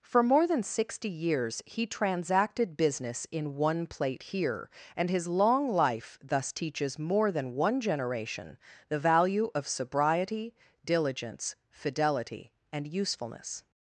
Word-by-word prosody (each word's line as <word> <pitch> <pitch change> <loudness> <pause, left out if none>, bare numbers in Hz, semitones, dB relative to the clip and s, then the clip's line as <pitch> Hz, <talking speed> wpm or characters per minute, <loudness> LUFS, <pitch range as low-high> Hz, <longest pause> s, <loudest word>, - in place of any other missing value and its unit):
For 240 -1 +4
more 280 +7 +6
than 320 -10 +2
sixty 220 +2 -3
years 155 - -1
he 230 - -3
transacted 195 0 +1
business 130 -6 0
in 150 -3 -4
one 155 +3 +1
plate 135 -5 -4
here, 190 -3 -3 0.3
and 175 +1 0
his 180 -2 0
long 225 +10 +4
life 130 - +1
thus 135 -1 -1
teaches 145 -4 -4
more 200 +7 +2
than 135 -8 -3
one 205 - +2
generation 125 - -3 0.3
the 150 0 -1
value 180 +8 +4
of 145 -1 -2
sobriety, 165 - 0 0.3
diligence, 135 -9 -1 0.2
fidelity 145 -5 -2 0.2
and 150 0 -6
usefulness. 180 - -4
160 Hz, 130 wpm, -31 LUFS, 140-200 Hz, 0.3 s, more